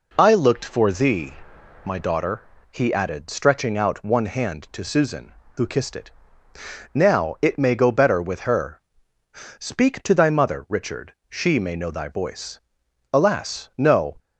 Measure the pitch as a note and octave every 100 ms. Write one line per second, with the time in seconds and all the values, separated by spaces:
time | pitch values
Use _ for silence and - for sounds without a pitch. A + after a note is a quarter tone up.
0 | _ - G3 A3 C3 A#2 - B2 G#2+ F2+
1 | C#3 G2 C#2 C2+ - - - - F#2+ F#2
2 | F2 E2 E2+ A2 - - _ - A#2+ G2
3 | F#2+ D2+ D2+ - C#3+ C#3 A#2+ G#2 G#2 -
4 | G#2 A#2+ G#2 C3 A2+ D#2 - - F#2+ D3
5 | C#3 D2 A#1+ - - - A#2 C#3 - -
6 | - - _ _ _ - - - - -
7 | G3 A#2 D#2+ - D#3 - C3 A#2+ B2 A#2
8 | C#3 F2+ F2 F2+ - A2+ C#2+ - _ _
9 | _ _ _ - - - - - C4 -
10 | - F#3 D#3+ D3+ C#3 C#2+ - G2+ - B1+
11 | - _ _ - F3+ C#3+ F#2 E2+ E2+ D#2
12 | D2+ G2 F2+ - - - _ _ _ _
13 | _ C3+ G3 A#2 - - - - D3 A2+
14 | D2+ - _